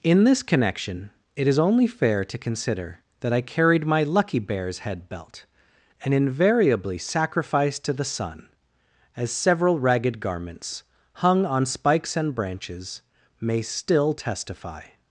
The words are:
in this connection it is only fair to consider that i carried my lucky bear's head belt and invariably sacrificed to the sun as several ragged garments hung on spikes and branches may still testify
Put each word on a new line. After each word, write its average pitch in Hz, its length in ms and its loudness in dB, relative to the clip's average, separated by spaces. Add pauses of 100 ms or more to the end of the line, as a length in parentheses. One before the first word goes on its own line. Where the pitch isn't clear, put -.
in 180 200 6
this 254 180 6
connection 101 720 -2 (240)
it 139 120 0
is 139 120 4
only 220 260 4
fair 110 400 0
to - 120 -10
consider 92 640 -6 (180)
that 117 140 -2
i 123 80 2
carried 165 440 2
my 156 160 2
lucky 170 380 0
bear's 92 400 -4
head 92 280 -8
belt - 380 -14 (580)
and 135 100 -2
invariably 139 840 2
sacrificed 147 880 -2
to 147 80 -2
the 135 100 -4
sun 80 440 -8 (680)
as 117 160 -4
several 175 460 2
ragged 123 420 2
garments 87 640 -8 (320)
hung 185 320 2
on 135 220 0
spikes - 500 0
and 156 160 -2
branches 92 680 -8 (360)
may 113 220 0
still 151 520 0
testify 90 680 -8 (280)